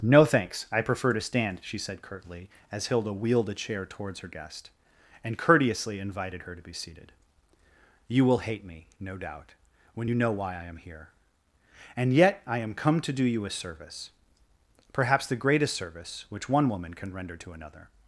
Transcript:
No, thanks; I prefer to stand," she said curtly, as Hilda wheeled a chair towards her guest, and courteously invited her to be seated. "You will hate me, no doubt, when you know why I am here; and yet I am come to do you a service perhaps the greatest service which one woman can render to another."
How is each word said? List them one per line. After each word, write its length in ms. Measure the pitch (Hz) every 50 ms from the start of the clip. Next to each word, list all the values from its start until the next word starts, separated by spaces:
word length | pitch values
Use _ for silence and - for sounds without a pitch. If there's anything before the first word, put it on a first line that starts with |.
| 107
No, 220 | 113 135 147 156
thanks; 400 | 151 - 117 92 - - - - -
I 100 | 107 110
prefer 320 | 110 - 123 - - 127 113
to 80 | 107
stand," 380 | 104 - - 123 113 101 92 87
she 160 | - - -
said 240 | 101 - - 98 90
curtly, 480 | - - 98 92 87 87 87 87 92 - _ - _ _
as 160 | 104 107 -
Hilda 260 | - 131 117 101 107 101
wheeled 360 | 98 113 113 123 120 110 104
a 40 | 101
chair 320 | - - - 110 98 95
towards 360 | - - - 104 98 90 -
her 60 | -
guest, 440 | 87 - 80 76 78 - - - - _ _ _ _ _ _ _ _ - - -
and 140 | 113 113
courteously 640 | - - - 170 156 139 117 107 - - 113 104 98
invited 420 | 98 101 92 104 92 92 90 87 -
her 120 | 90 87
to 60 | 85
be 120 | 82 85 85
seated. 380 | - - 87 82 - - - _ _ _ _ _ _ _ _ _ _ _ _ _ _ _ _ _ _ _
"You 180 | _ 117 131 131
will 140 | 127 123 113
hate 260 | - 113 113 101 101
me, 220 | 90 82 80 - _ _ _
no 200 | 95 95 95 95
doubt, 320 | 90 80 73 73 - - - _ _ _ _ _ _ _ _
when 160 | 113 117
you 80 | 113 120
know 160 | 120 120 117
why 240 | 107 98 98 92 90
I 120 | 87 87
am 100 | 87 85
here; 320 | 80 - 92 82 78 76 - _ _ _ _ _ _ _ _ _ _ _ _ _ - - - -
and 160 | 123 127 131
yet 300 | 127 151 175 196 196 - _
I 120 | 127 117 120
am 160 | 113 110 107
come 260 | - - 156 156 165
to 120 | - -
do 120 | 139 131 131
you 200 | 123 117 113 101
a 60 | 98
service 600 | - - - 90 80 78 78 80 - - - - _ _ _ _ _ _ _ _ _ _ _ _ _ _ _ _
perhaps 340 | - - 131 123 139 135 -
the 80 | - 131
greatest 400 | 113 123 139 147 151 147 - -
service 500 | - 92 85 80 85 80 - - - - _
which 200 | 104 101 - -
one 200 | 131 147 147 127
woman 240 | 104 90 87 82
can 180 | 87 - - 98
render 240 | 92 95 90 87 85
to 160 | 80 - 92
another." 380 | 82 78 80 76 - 80 80 - _ _ _